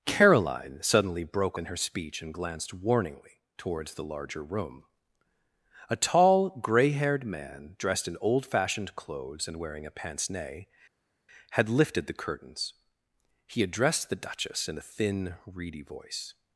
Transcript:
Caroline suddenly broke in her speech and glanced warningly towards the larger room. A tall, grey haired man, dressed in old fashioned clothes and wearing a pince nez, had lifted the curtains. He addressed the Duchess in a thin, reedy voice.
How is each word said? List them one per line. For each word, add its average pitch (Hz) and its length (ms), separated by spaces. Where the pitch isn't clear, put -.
Caroline 71 760
suddenly 92 420
broke 95 340
in 85 80
her 90 100
speech - 460
and 80 140
glanced 85 400
warningly 95 680
towards 80 380
the - 80
larger 76 400
room. 76 420
A 117 80
tall, 190 540
grey 120 400
haired 143 340
man, 73 520
dressed 95 300
in 85 140
old 117 240
fashioned 98 500
clothes 71 520
and 82 120
wearing 76 280
a 76 40
pince - 380
nez, 85 360
had 110 180
lifted 120 360
the - 80
curtains. - 600
He 117 140
addressed 117 460
the 95 80
Duchess - 540
in 78 80
a - 100
thin, 98 460
reedy 87 360
voice. - 520